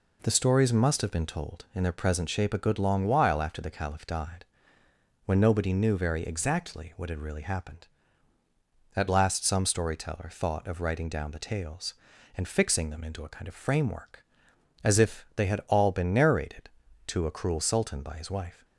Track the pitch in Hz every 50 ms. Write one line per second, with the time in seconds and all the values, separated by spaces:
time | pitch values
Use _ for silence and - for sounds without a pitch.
0 | _ _ _ _ - - - - - 127 127 135 135 120 120 110 117 143 143 -
1 | - 101 - 85 80 - - 80 73 76 76 - - _ - 95 90 90 85 -
2 | - 95 87 90 82 78 - - 104 104 - 98 - 110 107 - 98 98 98 95
3 | 95 101 127 156 143 98 76 76 78 78 - - 78 80 - - 80 73 78 78
4 | - - 87 80 76 78 82 87 - _ _ _ _ _ _ _ _ _ _ _
5 | _ _ _ _ _ - 95 95 104 113 110 104 95 95 92 95 107 110 104 90
6 | 90 85 82 80 - - 80 82 - 139 156 175 170 - - 80 78 80 - -
7 | 87 82 82 76 76 76 76 78 80 95 95 92 - - 78 82 - _ _ _
8 | _ _ _ _ _ _ _ _ _ _ _ _ _ _ _ _ _ _ _ -
9 | 101 98 92 95 95 95 - - - - 101 95 95 - - - 85 82 80 -
10 | - - 78 82 - 82 - - - 85 78 80 - - 85 85 87 82 80 80
11 | 82 80 - 78 76 76 76 78 - - 110 101 87 78 80 90 - - - _
12 | - - - - - - - - 87 - - - 196 - - - 80 78 76 80
13 | 80 80 78 - 73 - - - 87 87 - - - - 135 156 147 107 82 80
14 | - _ - - _ _ _ _ _ _ _ _ _ _ _ _ - 110 101 107
15 | 113 - - - - - _ - 104 92 104 - - - 104 104 101 101 87 95
16 | 87 90 95 117 147 160 131 82 69 - - - _ - - _ _ - - _
17 | - - - 92 82 78 - - - 95 82 78 - - - 113 110 - - 69
18 | 71 78 80 80 78 - 92 98 90 85 - - _ _ _